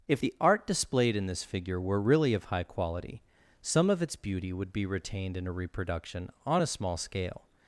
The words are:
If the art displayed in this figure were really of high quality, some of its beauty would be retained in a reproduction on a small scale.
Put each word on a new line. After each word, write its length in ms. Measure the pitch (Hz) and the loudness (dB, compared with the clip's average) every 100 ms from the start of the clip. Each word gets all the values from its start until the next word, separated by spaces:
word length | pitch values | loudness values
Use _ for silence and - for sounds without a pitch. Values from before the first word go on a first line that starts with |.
| - | 0
If 180 | - | 0
the 140 | - - | 0 4
art 260 | 165 214 - | 4 4 2
displayed 500 | 180 - 131 120 104 | -2 2 4 4 2
in 100 | 95 | 0
this 180 | 90 | -4
figure 360 | - 98 90 90 | -4 -6 -2 -2
were 200 | 92 101 | 0 2
really 340 | 104 156 147 | 4 4 4
of 100 | 104 | 0
high 200 | - 90 | 0 -4
quality, 580 | 87 - 85 87 - - _ _ _ _ | -4 -4 -4 -4 -8 -14 _ _ _ _
some 300 | - 160 185 | 0 4 4
of 120 | 185 | 2
its 140 | 165 - | 0 -4
beauty 360 | 104 95 90 | -4 -4 -2
would 200 | 92 95 | -4 -4
be 140 | 104 98 | -4 -2
retained 500 | 95 - 101 95 90 | -4 -4 -6 -4 -4
in 100 | 92 | -4
a 60 | |
reproduction 800 | 90 87 - 90 82 - 92 90 _ - | -4 -6 -4 -4 -4 -6 -10 -10 _ -2
on 160 | 170 | 0
a 60 | 165 | 0
small 320 | - 95 85 | -2 -4 -4
scale. 460 | - 98 90 - _ _ | -4 -4 -4 -8 _ _